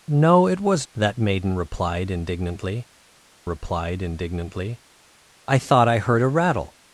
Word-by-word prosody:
"No, 165 Hz, +5 st, +6 dB
it 185 Hz, -, 0 dB
was," 195 Hz, -8 st, +1 dB
that 105 Hz, -1 st, 0 dB
maiden 95 Hz, -4 st, -1 dB
replied 90 Hz, +1 st, -4 dB
indignantly 90 Hz, +5 st, -6 dB, 0.6 s
replied 90 Hz, +2 st, -5 dB
indignantly. 90 Hz, +5 st, -7 dB, 0.7 s
"I 135 Hz, -1 st, +4 dB
thought 125 Hz, -2 st, +5 dB
I 115 Hz, -1 st, +3 dB
heard 115 Hz, +2 st, +2 dB
a 130 Hz, -, +4 dB
rattle." 165 Hz, +4 st, 0 dB
100 Hz, 130 wpm, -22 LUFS, 90-135 Hz, 0.7 s, No